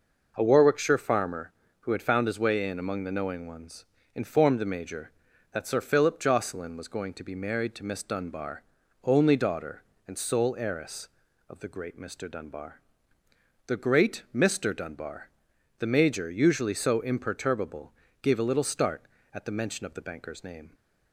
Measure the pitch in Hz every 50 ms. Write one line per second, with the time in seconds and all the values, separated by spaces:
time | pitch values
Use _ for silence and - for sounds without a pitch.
0 | _ _ _ _ _ _ _ - 113 110 131 147 147 147 143 - - - 147 127
1 | - - 120 104 95 90 87 82 82 - _ _ _ _ _ _ _ 123 113 104
2 | - - 120 120 120 113 98 101 113 110 107 104 98 95 92 90 87 95 98 98
3 | 95 92 95 98 98 95 90 87 85 85 85 80 80 82 - - - _ _ _
4 | _ _ _ - 113 - - 151 156 143 131 113 107 98 95 87 85 80 85 78
5 | 78 - _ _ _ _ _ _ _ _ - 107 - - - 120 - - - 147
6 | 147 165 160 - - 139 127 120 110 - - 92 87 82 82 82 82 - - 110
7 | 98 95 90 - 92 95 92 92 95 101 113 117 117 117 110 - 101 101 101 -
8 | - - 110 95 92 85 80 78 76 71 73 - _ _ _ _ _ _ _ _
9 | - 127 131 143 151 151 143 127 127 101 85 80 76 71 - - _ _ _ _
10 | _ - 98 - - - 131 117 117 127 120 - 120 107 90 80 76 - - -
11 | - _ _ _ _ _ _ _ _ _ - - - 95 - 95 85 87 - -
12 | 92 87 - - 95 87 82 82 78 76 73 73 76 78 - _ _ _ _ _
13 | _ _ _ _ _ _ _ _ _ _ _ _ _ - 127 107 - 127 131 143
14 | 202 226 - - - _ - 117 165 190 - - - 110 85 - 87 78 76 71
15 | 76 73 71 - - _ _ _ _ _ _ _ _ _ _ _ 120 113 120 143
16 | 160 156 117 98 85 82 87 101 139 170 151 127 127 107 98 - - 135 117 113
17 | 107 127 127 123 - 117 98 - - 135 131 107 95 73 - 76 73 - _ _
18 | _ _ _ _ - 139 127 110 113 117 131 147 139 - - - 131 95 80 -
19 | _ _ _ _ _ _ - 104 _ - 104 107 113 104 - - 104 90 - -
20 | - 92 85 - - - 80 - - 92 87 80 78 80 _ _ _ _ _ _
21 | _ _